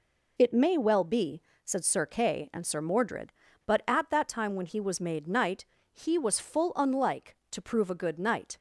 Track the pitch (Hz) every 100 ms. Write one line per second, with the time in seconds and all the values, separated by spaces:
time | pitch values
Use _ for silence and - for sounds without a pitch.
0 | _ _ _ - 247 233 311 349 214 208
1 | 165 233 165 156 _ _ - 196 - 196
2 | 151 - 233 135 147 - 170 151 160 208
3 | 226 - 55 _ _ _ - 214 - 269
4 | 320 302 - 233 208 196 170 214 196 175
5 | 175 160 151 226 185 196 - _ _ -
6 | - 339 233 - - 302 339 - 277 262
7 | 233 139 - _ _ - - 233 185 180
8 | 175 156 208 180 - -